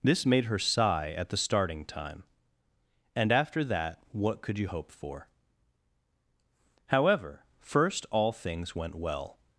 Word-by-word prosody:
This 145 Hz, +5 st, +4 dB
made 130 Hz, -1 st, +5 dB
her 110 Hz, -3 st, -1 dB
sigh 75 Hz, -5 st, +2 dB
at 90 Hz, +2 st, -6 dB
the 105 Hz, -, -4 dB
starting 90 Hz, -7 st, +1 dB
time; -, -, -10 dB, 0.9 s
and 110 Hz, -1 st, +2 dB
after 150 Hz, +5 st, +3 dB
that 80 Hz, -, -3 dB
what 105 Hz, +1 st, -2 dB
could 110 Hz, -, -5 dB
you 100 Hz, -2 st, -2 dB
hope -, -, -8 dB
for? 70 Hz, -1 st, -12 dB, 1.6 s
'However, 70 Hz, 0 st, +3 dB
first 155 Hz, +6 st, +1 dB
all 110 Hz, +1 st, +2 dB
things 85 Hz, -5 st, -7 dB
went 85 Hz, -1 st, -7 dB
well. 85 Hz, -5 st, -6 dB
105 Hz, 140 wpm, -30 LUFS, 85-115 Hz, 1.6 s, made